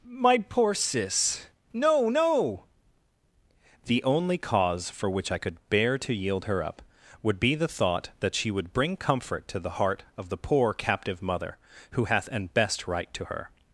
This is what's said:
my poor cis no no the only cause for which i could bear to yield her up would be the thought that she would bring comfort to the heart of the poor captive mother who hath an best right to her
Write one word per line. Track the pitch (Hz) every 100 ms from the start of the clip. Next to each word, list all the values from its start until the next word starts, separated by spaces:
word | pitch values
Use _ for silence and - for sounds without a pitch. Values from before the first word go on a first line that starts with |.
my | 240 247 247 247
poor | 196 - 220
cis | 196 - 123 98 - - - - _ _
no | 226 302 302 226
no | 277 330 302 147 95 - _ _ _ _ _ _ _ _ _ _ _
the | - 120
only | 131 147 180 180
cause | - 110 90 87 87
for | - 101
which | 95 -
i | 87
could | - 82 _
bear | 104 117 131
to | -
yield | 107 95 95
her | - 95
up | 78 - - _ - -
would | 110 95
be | 120
the | 151 160
thought | - 95 87 - -
that | 98
she | - 113
would | 98 87
bring | 123 151 190
comfort | - 131 - 82 -
to | 95
the | 85
heart | 87 98 98 - -
of | 90
the | 92
poor | - 143 117
captive | - - 98 - 90
mother | 92 90 85 - _ - -
who | -
hath | 113 107 -
an | 117 92
best | - 107 - -
right | 87 -
to | -
her | - - - _ _